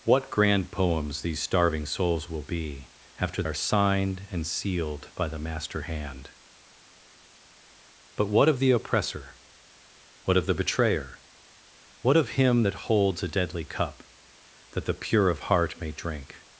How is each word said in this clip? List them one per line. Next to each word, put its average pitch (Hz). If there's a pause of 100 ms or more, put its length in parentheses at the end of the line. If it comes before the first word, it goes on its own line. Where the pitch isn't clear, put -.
What 127
grand 101
poems 80
these 80
starving 82
souls 85
will 80
be, 73 (300)
after 92
are 78
signed 98
and 82
sealed 78
by 85
the 76
Master 78
hand! 73 (1800)
But 104
what 117
of 131
the 131
oppressor? - (840)
What 92
of 82
the 90
betrayer? 87 (800)
What 139
of 143
him 123
that 101
holds 98
a 87
deadly 85
cup, - (680)
that -
the 90
pure 98
of 80
heart 87
may 78
drink 76 (160)